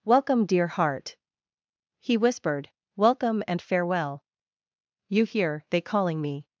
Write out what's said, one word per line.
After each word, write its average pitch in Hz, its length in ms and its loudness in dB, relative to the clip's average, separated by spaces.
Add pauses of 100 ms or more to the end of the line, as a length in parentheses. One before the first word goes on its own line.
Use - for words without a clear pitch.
'Welcome, 240 440 2
dear 175 180 2
heart,' 160 500 -4 (840)
he 240 180 0
whispered, 180 540 -2 (240)
'welcome 220 520 2
and 175 140 -4
farewell!... 175 640 -4 (840)
You 214 180 2
hear, 160 440 -2
they 175 100 0
calling 170 420 -2
me. 147 260 -6 (120)